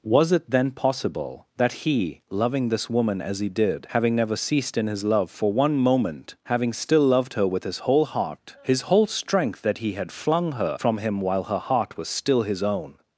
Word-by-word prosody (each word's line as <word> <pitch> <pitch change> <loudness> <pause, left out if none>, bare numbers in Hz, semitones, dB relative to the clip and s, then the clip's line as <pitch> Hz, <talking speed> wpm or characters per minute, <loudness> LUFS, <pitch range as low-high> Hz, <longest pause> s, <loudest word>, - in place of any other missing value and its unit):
Was 150 +10 +4
it 170 -3 +2
then 130 +1 +2
possible 130 0 -3
that 125 0 0
he, 105 - 0
loving 120 +5 0
this 110 -1 -2
woman 115 -5 0
as 100 +1 -5
he 105 0 -2
did 105 +3 -1
having 115 -1 +2
never 110 -2 0
ceased 140 0 -1
in 110 -1 +1
his 105 -1 -4
love 105 0 +2
for 105 -1 -1
one 145 +6 +3
moment, 125 - +1
having 120 -1 0
still 155 +7 +3
loved 130 -1 +3
her 105 -4 +1
with 95 -1 -2
his 90 - -5
whole 150 +4 +3
heart, - - -6
his 130 -1 +1
whole 210 +4 +5
strength 195 -3 -1
that 105 -2 0
he 110 -3 -3
had - - -7
flung 165 +1 0
her 125 - -2
from 115 -3 +1
him 105 -2 -2
while 95 0 0
her - - -2
heart - - -1
was - - -7
still 130 -4 +1
his 100 -3 -4
own? 105 0 -3
120 Hz, 210 wpm, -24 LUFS, 105-135 Hz, -, whole